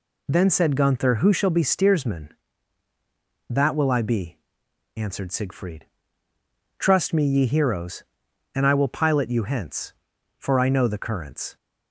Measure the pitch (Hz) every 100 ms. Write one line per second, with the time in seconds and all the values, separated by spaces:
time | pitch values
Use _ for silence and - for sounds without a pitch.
0 | _ _ - 160 190 - 165 139 139 131
1 | 131 113 180 196 190 165 151 - 196 185
2 | 120 85 78 _ _ _ _ _ _ _
3 | _ _ _ _ _ 123 147 147 139 123
4 | 107 110 82 _ _ _ _ _ _ -
5 | 107 - 92 - 98 - 92 80 - _
6 | _ _ _ _ _ _ _ _ - 190
7 | - 160 147 139 127 151 143 92 87 -
8 | _ _ _ _ _ 135 139 143 139 -
9 | 160 147 117 120 101 131 80 - - _
10 | _ _ _ _ - 131 131 135 120 104
11 | - 101 73 - - - _ _ _